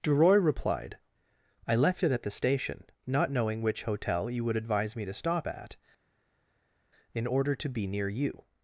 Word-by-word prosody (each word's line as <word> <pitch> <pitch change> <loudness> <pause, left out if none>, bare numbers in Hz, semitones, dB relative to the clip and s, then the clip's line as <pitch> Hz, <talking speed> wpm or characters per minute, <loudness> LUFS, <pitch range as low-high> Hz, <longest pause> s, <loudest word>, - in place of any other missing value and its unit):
Duroy 160 +6 +7
replied: 165 -9 +1 0.7
"I 115 - +3
left 145 +10 +3
it 165 - +4
at 120 -2 -1
the 105 - -3
station, 130 +5 -1 0.2
not 135 +2 +2
knowing 115 -5 -1
which 110 -1 -1
hotel 105 -2 -2
you 120 -1 -3
would 115 -1 0
advise 110 0 -1
me 110 -3 -5
to 95 - -6
stop 165 +8 -1
at, - - -8 1.4
in 115 +1 -2
order 135 +3 +1
to 145 - -4
be 115 -6 -3
near 100 +1 -2
you." 130 +8 -3
120 Hz, 175 wpm, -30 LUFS, 110-140 Hz, 1.4 s, Duroy